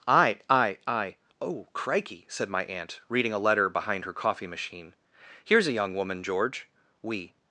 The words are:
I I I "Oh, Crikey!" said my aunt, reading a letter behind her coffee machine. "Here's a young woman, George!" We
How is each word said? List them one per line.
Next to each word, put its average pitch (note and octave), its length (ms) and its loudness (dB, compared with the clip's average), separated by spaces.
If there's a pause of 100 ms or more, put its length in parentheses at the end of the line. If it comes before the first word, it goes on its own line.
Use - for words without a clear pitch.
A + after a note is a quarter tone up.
I C3 300 4 (120)
I B2 280 4 (100)
I G#2+ 300 -4 (220)
"Oh, B2+ 340 -6
Crikey!" C3+ 540 -4
said G#2+ 220 -6
my F#2+ 140 -2
aunt, F2 440 -10
reading A#2 260 2
a G#2 60 0
letter G#2 300 4
behind F2+ 360 -2
her F#2 80 -10
coffee G2+ 340 -2
machine. E2+ 480 -12 (500)
"Here's G#3+ 220 4
a B2 100 0
young G2 160 0
woman, F#2+ 300 -2
George!" G2 440 -2 (360)
We G#2 320 -8 (160)